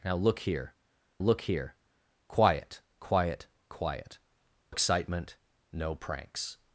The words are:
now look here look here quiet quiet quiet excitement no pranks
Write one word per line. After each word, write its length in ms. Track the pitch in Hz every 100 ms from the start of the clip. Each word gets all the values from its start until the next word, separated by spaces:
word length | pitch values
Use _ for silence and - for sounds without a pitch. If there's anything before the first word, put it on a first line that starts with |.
now 120 | 92
look 240 | 90 104 -
here 360 | - 76 65 _ _ _ _ _
look 240 | 98 113
here 360 | - 82 67 _ _ _ _ _ _
quiet 540 | - 104 73 - - _ _
quiet 480 | - 95 87 73 - _ _
quiet 500 | - 82 69 - - _ _ _ _ _
excitement 680 | - - 87 85 87 76 - _ _ _
no 240 | 82 80
pranks 640 | 80 - 69 - - - - _